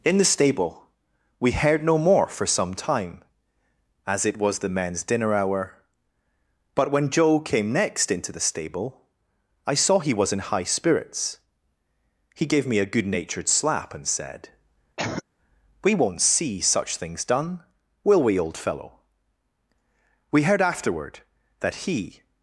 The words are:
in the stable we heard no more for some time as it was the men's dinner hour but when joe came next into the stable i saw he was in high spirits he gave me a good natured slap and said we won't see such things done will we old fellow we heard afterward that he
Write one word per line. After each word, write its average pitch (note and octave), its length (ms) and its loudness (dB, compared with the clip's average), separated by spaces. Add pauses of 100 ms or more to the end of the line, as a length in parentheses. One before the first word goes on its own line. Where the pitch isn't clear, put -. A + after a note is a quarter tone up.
in F3+ 140 4
the G3 80 4
stable A2 600 2 (520)
we B2 120 2
heard D3+ 320 0
no D#3+ 140 4
more D#3 300 4
for - 200 -4
some F#2 260 0
time F#2+ 500 -4 (840)
as G2 200 -2
it G#2 120 -2
was G#2 240 0
the G2+ 80 -4
men's F2+ 340 -4
dinner A2+ 320 -2
hour G2 480 -2 (920)
but C#3 160 2
when C#3+ 180 2
joe D#3 300 4
came A2+ 320 0
next F3 400 -2
into F2 180 -4
the E2 160 -6
stable E2+ 600 -6 (600)
i C#3 80 0
saw F#3+ 240 4
he D3+ 160 0
was G2+ 180 2
in G2 60 -2
high F#2+ 240 -2
spirits - 800 -2 (960)
he D#3+ 100 -2
gave D3 180 2
me A#2 140 0
a G2 140 0
good G2+ 160 0
natured F2 400 -4
slap C#3 440 -2
and D2 140 -12
said - 440 -8 (1300)
we G#3 120 4
won't G#2 260 0
see A2+ 400 0
such - 380 -2
things E2+ 260 -8
done D#3+ 400 -2 (400)
will G3 180 6
we G#2 160 4
old D#2+ 200 -2
fellow C#2 420 -6 (1300)
we D3 120 4
heard F#3 180 2
afterward G2 640 -2 (380)
that - 280 -4
he B2 360 -6 (200)